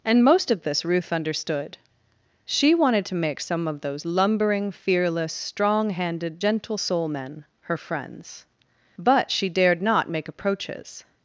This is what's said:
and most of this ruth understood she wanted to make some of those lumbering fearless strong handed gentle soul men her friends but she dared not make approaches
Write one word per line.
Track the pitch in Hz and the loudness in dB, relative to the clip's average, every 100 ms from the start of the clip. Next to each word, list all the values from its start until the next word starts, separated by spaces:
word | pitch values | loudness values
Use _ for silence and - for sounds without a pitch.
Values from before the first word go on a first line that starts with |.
and | 226 240 | 4 6
most | 240 359 - | 8 6 4
of | 202 | -2
this | 156 147 | 0 -2
ruth | 170 180 170 | 0 0 0
understood | 165 160 156 - 147 160 - _ _ _ _ _ _ | -4 -2 -6 -4 -4 -6 -14 _ _ _ _ _ _
she | - - 285 | -6 2 4
wanted | 339 277 220 | 4 4 2
to | 190 | 0
make | 180 156 139 | -2 -2 -4
some | - 170 165 | -4 -2 -2
of | 147 | -4
those | 143 143 | -6 -6
lumbering | 170 180 196 214 214 202 202 | -2 2 2 2 2 0 -4
fearless | - - 180 180 165 160 | -4 0 2 2 0 -4
strong | - - - 208 214 214 | -6 -10 -2 2 2 0
handed | 180 175 165 170 165 | -2 -4 -2 -6 -2
gentle | 202 220 - 208 | 0 0 -2 -6
soul | - 175 160 | -2 -2 -2
men | 143 131 151 - _ | -4 -8 -12 -18 _
her | - 165 | -6 -6
friends | - 156 127 165 - - _ _ _ _ _ - | -4 -8 -8 -14 -18 -20 _ _ _ _ _ -2
but | 175 269 - | 2 4 2
she | - 190 | -2 0
dared | 175 180 170 | 4 4 4
not | 202 202 - | 2 0 0
make | 165 151 | -6 -6
approaches | - 202 196 - - - - _ _ | -6 -4 -4 -6 -10 -12 -20 _ _